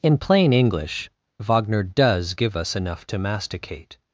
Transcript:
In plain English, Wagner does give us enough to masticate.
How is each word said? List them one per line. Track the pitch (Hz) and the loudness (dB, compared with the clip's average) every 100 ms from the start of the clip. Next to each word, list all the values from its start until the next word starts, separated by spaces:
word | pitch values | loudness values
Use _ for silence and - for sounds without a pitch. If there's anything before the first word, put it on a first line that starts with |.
In | 160 147 | 4 2
plain | - 196 170 | 4 4 6
English, | 123 123 82 78 - - _ _ _ | 4 4 0 -6 -10 -14 _ _ _
Wagner | 107 113 107 107 | 0 0 2 -2
does | 95 92 131 92 87 | -2 2 2 2 -2
give | 90 117 82 | -4 -4 -2
us | 82 | -6
enough | 101 92 80 - | -4 -4 -6 -8
to | 101 | -6
masticate. | 98 104 - 87 - - - - _ | -4 -6 -8 -12 -12 -16 -16 -20 _